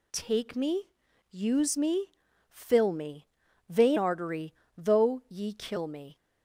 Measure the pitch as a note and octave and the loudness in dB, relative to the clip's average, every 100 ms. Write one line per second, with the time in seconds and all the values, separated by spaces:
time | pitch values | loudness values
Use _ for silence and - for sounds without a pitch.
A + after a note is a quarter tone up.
0 | _ - - A3 A#3 B3 C#4+ F4+ G4+ _ | _ -12 -2 -2 -2 -4 -2 -2 -6 _
1 | _ _ _ F3+ G#3 C4+ D4 D4 D4+ F4+ | _ _ _ -6 0 2 2 0 0 0
2 | G4+ _ _ _ _ - - A#3+ G#3+ D#3+ | -4 _ _ _ _ -20 2 4 4 0
3 | D3+ D3 _ _ _ _ _ F3 A#3+ C#4+ | -8 -14 _ _ _ _ _ 4 4 4
4 | F#3 E3+ E3+ D#3+ D#3+ _ _ - E3+ G#3+ | 2 -2 -4 -6 -8 _ _ -8 2 4
5 | A3+ B3+ _ F3+ G#3 G#3+ - G3 D#3+ D3 | 4 0 _ -8 -8 -8 -8 -6 -6 -10
6 | C#3+ D3+ _ _ | -16 -20 _ _